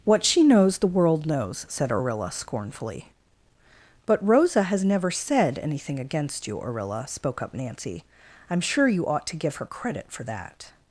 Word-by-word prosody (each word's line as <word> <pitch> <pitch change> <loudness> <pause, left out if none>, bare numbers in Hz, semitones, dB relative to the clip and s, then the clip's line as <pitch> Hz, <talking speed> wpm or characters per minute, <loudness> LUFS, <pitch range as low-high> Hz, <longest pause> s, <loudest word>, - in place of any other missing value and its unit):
What 215 0 +4
she 350 - +6
knows 200 -11 +7
the 205 - +3
world 165 -4 +2
knows," 145 -5 -3
said 140 -4 -2
Orilla, 115 -1 -3
scornfully. - - -8 1.0
"But 215 -2 +2
Rosa 240 - +5
has 195 0 -1
never 195 -2 +1
said 220 - +1
anything 145 -2 -6
against 145 +2 -5
you, 105 - -6
Orilla," 110 0 -7
spoke 135 -2 -5
up - - -8
Nancy. 125 -2 -9 0.4
"I'm 175 0 0
sure 275 - +3
you 195 -9 +1
ought 150 0 -2
to - - -4
give 155 -3 -4
her - - -8
credit - - -8
for - - -10
that." - - -11
165 Hz, 170 wpm, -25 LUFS, 135-200 Hz, 1.0 s, knows